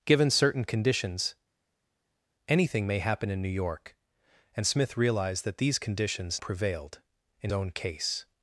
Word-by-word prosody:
Given 150 Hz, -1 st, +7 dB
certain 135 Hz, 0 st, +4 dB
conditions, 110 Hz, -6 st, 0 dB, 1.1 s
anything 150 Hz, -, +3 dB
may 100 Hz, 0 st, 0 dB
happen 110 Hz, 0 st, -1 dB
in 95 Hz, -1 st, -3 dB
New 95 Hz, -, -3 dB
York. 90 Hz, -4 st, -5 dB, 0.6 s
And 110 Hz, -, -2 dB
Smith 140 Hz, +1 st, +2 dB
realized 100 Hz, -6 st, +1 dB
that 105 Hz, -4 st, -5 dB
these 135 Hz, 0 st, +2 dB
conditions 100 Hz, -5 st, -3 dB
prevailed 90 Hz, -7 st, -5 dB, 0.4 s
in 105 Hz, -, -5 dB
own 95 Hz, -2 st, -2 dB
case. 85 Hz, -3 st, -3 dB
105 Hz, 135 wpm, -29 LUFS, 95-120 Hz, 1.1 s, Given